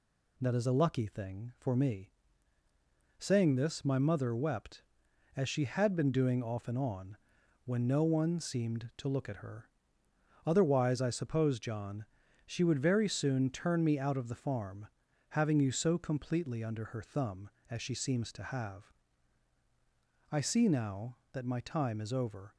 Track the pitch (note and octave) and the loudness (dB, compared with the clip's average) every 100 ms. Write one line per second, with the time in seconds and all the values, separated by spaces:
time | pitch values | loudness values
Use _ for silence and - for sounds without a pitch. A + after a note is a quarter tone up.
0 | _ _ _ _ B2+ A#2+ A#2+ B2+ D#3+ - | _ _ _ _ 0 0 2 2 2 0
1 | G#2+ - F#2+ F#2+ A#2+ - C#3 B2 C#3 G2 | -4 -6 -8 -8 -12 -6 0 2 2 -2
2 | F#2 _ _ _ _ _ _ _ _ _ | -12 _ _ _ _ _ _ _ _ _
3 | _ _ - G3+ E3+ B2+ D#3 - C#3 C3 | _ _ 2 4 6 4 0 -2 0 2
4 | C#3+ E3 B2+ A#2 D3+ A2 - - _ _ | 2 2 0 -2 -2 -4 -8 -20 _ _
5 | _ _ _ - C3+ - C3+ - G#3 F3 | _ _ _ -6 -4 -2 -2 2 2 2
6 | C#3+ C3 B2+ B2+ A#2 A#2+ - A#2+ C#3 F#2+ | 2 2 2 2 -2 -6 -4 -2 -2 -4
7 | F#2+ G#2+ _ _ _ _ - B2 A#2+ C#3+ | -10 -18 _ _ _ _ -4 0 2 4
8 | D#3+ D#3+ D#3+ E3+ - B2+ A#2 A#2 A#2 - | 4 2 2 -2 -4 -4 -2 -4 -8 -8
9 | C#3 C3+ - G2+ A2 G#2+ - _ _ _ | -4 -2 -4 -12 -12 -14 -18 _ _ _
10 | _ _ _ _ - E3+ D#3+ C3+ B2+ B2 | _ _ _ _ 2 4 6 4 4 2
11 | B2+ - B2 D#3+ D#3 B2 - G#2+ G2+ G#2 | 0 -2 -2 2 2 0 -4 -6 -6 -10
12 | A2 _ _ _ - - F3 D3 D3+ G#3 | -12 _ _ _ -12 0 2 4 4 2
13 | G#3+ - C#3 C3 C3 - F3 E3+ D#3+ D3 | 2 0 0 2 2 0 -2 2 2 2
14 | C3+ C3+ A#2 A#2 D3 B2+ G2 G2 G#2 _ | 0 -2 -4 -6 -4 -4 -4 -10 -16 _
15 | _ _ _ D3+ D#3 D3+ C3+ - D#3+ E3+ | _ _ _ 0 4 4 4 2 0 0
16 | - D3 - E3 D3+ A#2 A2 A2+ G#2+ A2+ | 0 -4 0 -2 -2 -4 -4 -6 -6 -10
17 | - D3 B2 F#2+ G2+ _ _ A#2 - A#2+ | -6 -4 -2 -6 -14 _ _ -8 -6 -4
18 | - B2 A2+ - G2 C3 G#2+ F#2+ - _ | -2 -2 -2 -8 -8 -6 -6 -10 -18 _
19 | _ _ _ _ _ _ _ _ _ _ | _ _ _ _ _ _ _ _ _ _
20 | _ _ _ D3+ - A#3 A#3 C#3 G#2+ G2 | _ _ _ -4 0 4 4 4 0 -6
21 | A#2+ - _ C3+ B2 B2 - E3 C3 G#2+ | -10 -12 _ -8 -4 -4 -4 -2 -2 -2
22 | G#2 C3 A#2+ G2+ G2+ | -4 -2 -2 -6 -18